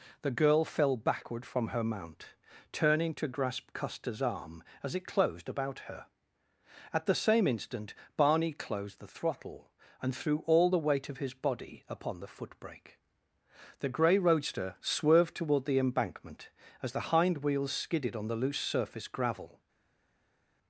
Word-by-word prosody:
The 140 - -1
girl 150 +5 +5
fell 140 -5 +2
backward 115 +2 -3
from 120 -3 -2
her 120 -2 -2
mount, 100 -8 -7 0.4
turning 155 +2 +3
to 155 - -2
grasp 130 0 -4
Custer's 120 -2 -6
arm 85 -10 -4 0.2
as 140 - -4
it 185 0 -4
closed 190 - 0
about 135 -1 -4
her. - - -12 0.9
At - - 0
the - - +3
same 220 -2 +4
instant 115 -2 -4 0.2
Barney 155 +2 +4
closed 100 -7 -7
the - - -14
throttle, - - -6 0.3
and 130 0 -2
threw 150 +2 0
all 170 +2 +6
the 180 0 +3
weight 145 -3 0
of 140 -2 -8
his 135 -3 -4
body 130 -2 -4
upon - - -7
the - - -10
foot - - -12
brake. - - -16 0.8
The 140 - -2
gray 165 +8 +5
roadster 155 - +1
swerved 165 +2 +5
toward 145 -6 +1
the 135 -1 +2
embankment 130 -1 -2 0.3
as - - -4
the - - -4
hind 165 0 +4
wheels 140 -2 0
skidded 135 -9 -2
on 110 0 -4
the 115 - -2
loose 135 +5 -1
surface - - -2
gravel. - - -4
140 Hz, 155 wpm, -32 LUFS, 125-160 Hz, 0.9 s, all